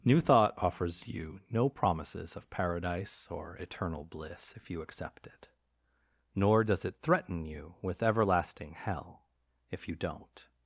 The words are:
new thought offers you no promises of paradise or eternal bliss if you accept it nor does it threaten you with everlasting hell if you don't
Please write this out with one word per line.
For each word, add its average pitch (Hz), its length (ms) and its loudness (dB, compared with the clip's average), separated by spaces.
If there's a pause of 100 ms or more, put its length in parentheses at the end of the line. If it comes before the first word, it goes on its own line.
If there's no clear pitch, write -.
new 139 160 8
thought 117 380 6
offers 87 500 -2
you 82 420 -8
no 117 200 2
promises 85 680 -2
of - 140 -14
paradise 87 800 -4
or 85 280 -10
eternal 82 460 -6
bliss 78 540 -12
if - 140 -20
you 82 100 -6
accept - 460 -12
it - 220 -20 (840)
nor 104 300 4
does 104 200 0
it - 140 -6
threaten 117 480 0
you 78 380 -12
with 92 180 -4
everlasting 95 720 2
hell 82 540 -8 (420)
if - 180 -8
you 85 80 -6
don't - 520 -8 (180)